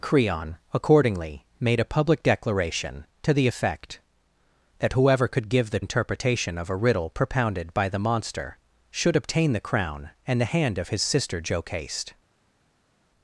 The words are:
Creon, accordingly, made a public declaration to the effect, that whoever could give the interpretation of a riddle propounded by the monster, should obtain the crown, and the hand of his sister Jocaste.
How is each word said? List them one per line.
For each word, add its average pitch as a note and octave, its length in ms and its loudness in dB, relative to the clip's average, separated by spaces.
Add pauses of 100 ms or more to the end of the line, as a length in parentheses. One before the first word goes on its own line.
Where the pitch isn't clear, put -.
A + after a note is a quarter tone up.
Creon, E2+ 560 0 (160)
accordingly, G#2 720 2 (140)
made A#2 200 2
a G#2+ 60 0
public D3+ 380 0
declaration F2+ 800 -2 (160)
to D3+ 140 2
the C3+ 120 4
effect, - 520 -4 (800)
that A#2 140 0
whoever C3 340 4
could A2 200 -4
give A#2+ 220 2
the G#2 100 -2
interpretation G2+ 800 -2
of F2 100 -6
a F#2+ 80 -2
riddle G2 320 2
propounded F#2+ 640 -2
by G2 160 2
the G2 100 -2
monster, G#2 600 -4 (320)
should - 260 2
obtain D#3 360 0
the G2+ 80 0
crown, D2+ 500 -4 (160)
and B2 140 0
the A#2 120 0
hand C#3 240 0
of G#2 120 -4
his G#2+ 120 -2
sister - 400 -2
Jocaste. - 760 -6 (1080)